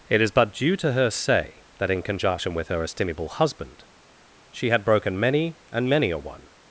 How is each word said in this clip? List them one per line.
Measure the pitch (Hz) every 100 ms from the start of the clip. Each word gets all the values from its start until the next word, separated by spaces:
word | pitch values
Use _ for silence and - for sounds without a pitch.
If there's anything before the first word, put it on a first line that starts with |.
| -
It | 110
is | 110
but | 123 110
due | - 139 190
to | 151
her | 127 123
say, | - - 107 76 - - -
that | 92
in | 92
conjunction | 85 98 98 90 95
with | 85 80
her | 85
estimable | 80 - 95 82 80
husband, | - 156 - 67 - - - - - - - -
she | - 120
had | 113
broken | 104 107 101 95
many | 120 147 165 156 -
and | 110 127
many | 147 110
a | 78
one. | 71 - - - -